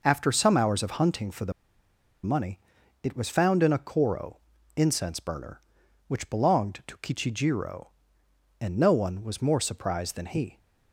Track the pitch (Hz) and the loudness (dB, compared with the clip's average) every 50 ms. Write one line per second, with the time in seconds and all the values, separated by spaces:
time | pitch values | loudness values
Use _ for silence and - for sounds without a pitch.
0 | _ 143 143 - - 143 120 - - 214 202 135 113 107 104 95 110 98 - - | _ 4 2 4 2 0 0 4 4 4 6 6 4 2 2 0 -2 -4 0 2
1 | 156 175 - - 110 101 - - 107 92 - _ _ _ _ _ _ _ _ _ | 2 2 2 0 -6 -6 -6 -6 -6 -6 -6 _ _ _ _ _ _ _ _ _
2 | _ _ _ _ - 98 139 151 101 92 101 _ _ _ _ _ _ _ _ _ | _ _ _ _ -2 -2 0 0 -2 -4 -8 _ _ _ _ _ _ _ _ _
3 | - 135 - 123 117 - - 160 175 185 190 180 165 156 151 135 - - - 160 | -6 -6 -4 -4 -6 0 2 2 4 4 4 6 4 4 4 2 -2 -2 0 2
4 | 147 113 85 - - - - _ _ _ _ _ _ _ _ - 156 160 - - | 2 2 2 -2 -6 -10 -12 _ _ _ _ _ _ _ _ 2 2 2 2 0
5 | - 87 80 - _ - 80 71 62 - - - _ _ _ _ _ _ _ _ | -4 -4 -6 -6 _ -6 -8 -6 -8 -14 -16 -18 _ _ _ _ _ _ _ _
6 | _ _ 135 120 - _ - 110 123 170 190 139 101 101 101 - _ - - _ | _ _ -6 -6 -4 _ -2 2 4 4 4 2 0 -2 -8 -12 _ -18 -18 _
7 | - - 135 - - 123 110 107 135 160 139 101 - - 92 - - - _ _ | -8 -8 -6 -4 -4 -4 -4 -2 -2 0 0 -2 -4 -6 -8 -12 -14 -18 _ _
8 | _ _ _ _ _ _ _ _ _ _ _ _ - 98 87 104 156 202 180 117 | _ _ _ _ _ _ _ _ _ _ _ _ -6 -4 0 2 4 4 4 4
9 | 101 90 90 98 110 110 104 - 127 143 156 135 - - 98 - - 98 87 87 | 0 -2 -4 -6 -8 -8 -6 -2 0 0 0 0 -2 -4 -6 -4 -4 -4 -2 -2
10 | 90 - - 92 87 - - 160 127 90 - _ _ _ _ _ _ _ | -4 -6 -8 -10 -10 -6 -4 -4 -6 -6 -10 _ _ _ _ _ _ _